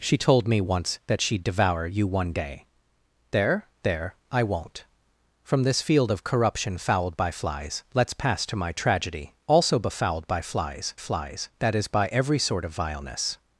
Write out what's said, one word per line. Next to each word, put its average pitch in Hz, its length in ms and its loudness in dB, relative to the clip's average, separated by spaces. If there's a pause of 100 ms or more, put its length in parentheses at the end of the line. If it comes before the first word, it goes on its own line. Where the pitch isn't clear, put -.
She - 160 2
told 123 300 6
me 110 140 2
once 90 440 -2
that - 160 0
she'd 98 220 -2
devour 90 420 2
you 98 220 0
one 90 260 -2
day. 73 320 -6 (640)
There, 123 380 2 (160)
there, 85 320 -2 (160)
I 127 100 2
won't! 95 440 -4 (580)
From 139 180 2
this 131 220 2
field 139 260 4
of 107 140 0
corruption 110 560 0
fouled 90 360 0
by 87 140 0
flies, 73 540 -6 (100)
let's 123 220 2
pass - 320 -2
to - 80 -6
my 90 160 -2
tragedy, 82 640 -2 (100)
also 160 320 4
befouled 87 500 -2
by 87 140 -2
flies 73 560 -6
flies, - 640 -8
that 110 160 2
is 104 140 0
by 104 180 2
every 135 320 0
sort 90 240 -2
of 80 80 -8
vileness. 73 680 -6 (220)